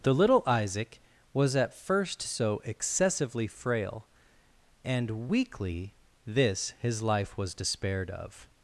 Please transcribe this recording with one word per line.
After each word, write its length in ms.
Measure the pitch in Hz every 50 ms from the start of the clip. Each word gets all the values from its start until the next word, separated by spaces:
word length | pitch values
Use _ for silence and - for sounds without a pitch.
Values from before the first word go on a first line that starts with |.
| -
The 100 | 175 127
little 300 | 143 196 226 262 247 -
Isaac 540 | 135 120 113 107 101 95 104 113 _ - - _ _ _ _ _ _ _
was 220 | 135 139 135 131
at 220 | 135 123 - -
first 440 | - - - 190 196 196 175 - -
so 400 | - - - - 117 107 104 - -
excessively 840 | 117 104 _ - - - - 185 190 - - 151 117 - 120 113
frail 600 | 101 - - - 127 120 113 101 98 113 110 - _ _ _ _ _ _ _ _ _ _ _ _ _ _ _ -
and 460 | 127 131 123 120 110 110 110 117
weakly 680 | 127 202 254 262 - - - 101 92 85 85 92 104 _ _ _ _ _ _ _
this 480 | 113 107 131 131 107 95 - - - - _
his 220 | - 120 117 107
life 360 | 113 110 107 104 101 - -
was 160 | - 98 90 -
despaired 560 | - 92 - - - - 98 98 95 92 87
of. 380 | 90 85 85 - - - - - _ _